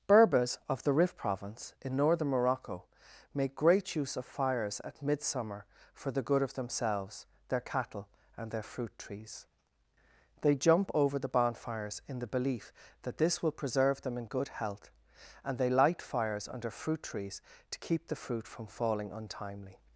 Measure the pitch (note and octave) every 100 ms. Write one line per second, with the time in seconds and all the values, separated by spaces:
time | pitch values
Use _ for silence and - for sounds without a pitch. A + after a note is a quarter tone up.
0 | - G#3 A3 C#3 B2 - - C3+ D3 C#3
1 | F3+ - A2 G2 G2+ A2+ - _ B2+ C3
2 | D3 E3 D3 C3 B2 B2+ - F2+ - _
3 | - - - C#3 C3+ - D#3 G3 - D#3
4 | C#3 C3 - - C3+ B2+ G#2 - - -
5 | C#3+ D3 - C3+ A2 G2+ - _ - -
6 | C#3 C3 A#2+ C#3 C3+ - B2 - A#2 G2+
7 | G2 - - _ _ B2+ - C#3 A#2+ G#2
8 | G2+ _ _ - A2+ A2+ G#2 - A#2 -
9 | - G#2 A2 - - _ _ _ _ _
10 | _ _ _ _ D3 C#3+ E3 E3+ G3 D3+
11 | C#3+ C#3 C#3+ C3 A#2+ A#2 - A2+ G#2 -
12 | - B2+ A#2 B2+ C3 A#2+ - - - _
13 | - - E3 - D#3+ - C3+ C3+ C3+ C3+
14 | C3 A#2+ A#2 C3 C#3 - G#2+ G2+ - _
15 | _ - - - C#3 B2+ B2+ B2+ D3 F3+
16 | - B2+ A2 G#2 - B2 A2+ - - D#3+
17 | - G#2+ G2 - - - _ - - E3
18 | - C#3+ - A#2 - - G#2+ - A2+ G#2+
19 | G#2 G#2+ A2 - G2+ G2+ F#2+ - _